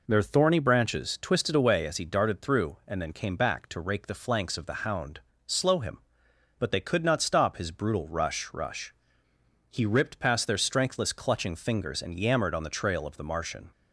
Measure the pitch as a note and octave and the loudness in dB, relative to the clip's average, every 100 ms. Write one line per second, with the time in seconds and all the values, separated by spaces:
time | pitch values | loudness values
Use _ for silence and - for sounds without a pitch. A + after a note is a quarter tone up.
0 | - G#2+ G2+ C#3+ D#3 E3+ C3+ B2 A#2 D2+ | 4 2 4 4 6 4 6 4 4 -2
1 | B1 - - F#2 - D3+ B2 F#2 D#2 D#2+ | -4 -8 0 0 2 4 6 4 2 -6
2 | E2 G2 G#2+ F#2+ - C3+ D#2+ - - G2 | -2 2 2 0 0 0 0 -6 -8 -6
3 | D#2+ - G#2 F2+ A#2+ E2+ - F2 E2+ G2+ | -6 -6 -6 0 0 0 -8 -8 -4 -4
4 | - G2 - A#2 F2 - - - A2 F#2+ | -4 -8 -2 -2 -2 -6 -8 -6 -4 -4
5 | C#2+ D#2 _ _ - - F#3 F#3 F2 - | -6 -14 _ _ -6 -2 2 0 -2 -10
6 | _ _ _ _ _ _ A#2 G2 - E3+ | _ _ _ _ _ _ -2 -2 0 0
7 | E3 D#3 - F3 A2+ - E2 - G#2 G#2 | 2 2 2 4 2 0 -8 -4 0 0
8 | D#2 E2 D#2 - - - C#2+ - - _ | -2 0 0 -2 -8 -6 -8 -8 -14 _
9 | _ _ _ _ _ _ _ - G#2+ A#2 | _ _ _ _ _ _ _ -2 2 2
10 | D3+ - C3+ A#2+ - G2+ - C3+ C3 - | 2 -2 0 0 0 0 0 2 0 0
11 | G#2 - - A2+ G2 D#2+ - A2 D#2 C2+ | -4 -2 -2 0 -2 -4 -2 -2 -2 -6
12 | E2 F2 A2 B2+ F#2 D#2+ D#2 - G#2 E2+ | -8 -2 0 2 0 -2 -4 -2 -2 -2
13 | D2 - D2+ E2 D#2+ G1+ E2 _ _ | -4 -8 -6 -4 -6 -12 -16 _ _